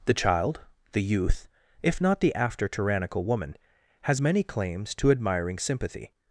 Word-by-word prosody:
The - - +5
child, - - +2 0.3
the 105 - +2
youth, 100 -2 -1 0.4
if 165 +2 +2
not 190 +2 +3
the 175 -5 +5
after 115 -4 -1
tyrannical 100 -4 -1
woman, 120 -3 -2 0.5
has 140 -1 +2
many 170 +8 +4
claims 100 - -5
to 140 - +5
admiring 90 -8 +1
sympathy. 135 +2 -4
110 Hz, 150 wpm, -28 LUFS, 95-145 Hz, 0.5 s, The